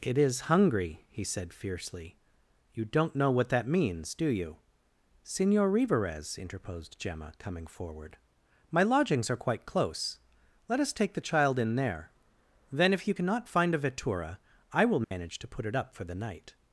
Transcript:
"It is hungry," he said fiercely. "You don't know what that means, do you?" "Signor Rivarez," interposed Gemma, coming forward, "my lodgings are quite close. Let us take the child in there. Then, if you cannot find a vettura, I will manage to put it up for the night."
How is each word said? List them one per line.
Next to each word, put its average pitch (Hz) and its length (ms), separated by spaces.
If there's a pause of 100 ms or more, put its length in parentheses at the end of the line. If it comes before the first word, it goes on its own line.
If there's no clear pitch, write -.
"It 127 140
is 139 320
hungry," 127 640
he 107 120
said 90 300
fiercely. 87 640 (560)
"You 113 120
don't 156 300
know 139 140
what 123 200
that 120 180
means, 117 480
do 160 100
you?" 90 320 (640)
"Signor 202 480
Rivarez," 120 680
interposed 87 580
Gemma, 80 400
coming 82 300
forward, 78 500 (540)
"my 165 100
lodgings 214 480
are 120 80
quite - 300
close. - 500 (500)
Let 247 120
us 285 120
take 202 220
the - 80
child 143 380
in 113 160
there. 110 340 (640)
Then, 180 240
if 175 120
you 202 60
cannot 190 380
find 175 260
a - 20
vettura, 101 600 (320)
I 175 140
will 208 160
manage 90 380
to - 100
put - 160
it 104 100
up 80 180
for 98 120
the 87 100
night." 98 400 (180)